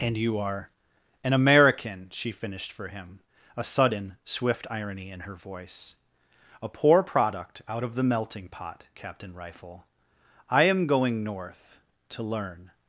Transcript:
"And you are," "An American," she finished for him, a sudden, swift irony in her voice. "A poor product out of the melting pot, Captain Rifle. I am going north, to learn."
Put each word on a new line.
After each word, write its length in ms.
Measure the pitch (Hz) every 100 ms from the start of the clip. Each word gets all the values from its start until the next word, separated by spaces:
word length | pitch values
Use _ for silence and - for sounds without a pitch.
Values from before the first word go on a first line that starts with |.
"And 160 | 117 110
you 220 | 113 107
are," 320 | 101 98 - _ _ _ _ _
"An 80 | 127
American," 760 | 131 135 143 143 - 113 95 90
she 220 | - 120
finished 400 | - 107 95 -
for 160 | - 98
him, 320 | 101 90 98 _ _ _
a 80 | -
sudden, 540 | - - 131 104 98 92
swift 420 | - - 123 117 -
irony 440 | 110 104 98 95
in 80 | 92
her 140 | 95
voice. 580 | 90 98 92 90 - - - _ _ _ _ _ -
"A 80 | 110
poor 360 | - 151 170
product 580 | 185 139 107 95 90 - -
out 160 | 117
of 100 | 120
the 80 | 117
melting 480 | 131 117 110 104 92
pot, 360 | - 87 80 - -
Captain 380 | 95 87 95
Rifle. 540 | 90 85 - 87 90 _ _ _ _ _ _ _
I 160 | 131
am 240 | 175 190 160
going 340 | 139 127 113
north, 580 | 107 98 90 - - - _ _ _
to 120 | -
learn." 480 | 110 110 98 87 90 _